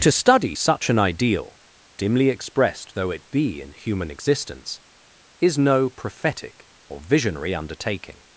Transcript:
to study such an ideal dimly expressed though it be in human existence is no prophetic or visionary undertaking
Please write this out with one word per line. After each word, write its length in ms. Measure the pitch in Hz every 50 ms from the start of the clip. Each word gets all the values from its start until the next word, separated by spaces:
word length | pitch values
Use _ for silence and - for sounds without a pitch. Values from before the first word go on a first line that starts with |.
to 100 | - 156
study 460 | 139 - - 247 254 254 175 101 76
such 360 | - - - 151 - - -
an 100 | 123 110
ideal 580 | 101 92 85 80 123 120 101 80 57 - - _ _ _ _ _ _ _ _
dimly 320 | - 98 101 117 127 135 135
expressed 640 | 123 - - - _ 135 127 104 - - - - -
though 160 | 104 92 92
it 220 | 85 78 - _
be 280 | - 139 156 120 80 71
in 120 | 67 71
human 400 | 73 - - 117 104 95 87 78
existence 680 | 73 - - 139 147 - - - - 67 - - - - _ _ _ _ _ _ _ _ _ _ _ _
is 180 | 170 180 151
no 320 | 139 139 139 135 131 131 127
prophetic 800 | - - - 104 - - - 160 - - - - - - - _ _ _ _
or 160 | _ 73 71
visionary 540 | 76 87 131 156 131 104 82 71 73 90 92
undertaking 640 | 80 78 76 78 - - 113 104 90 - - - - _ _ _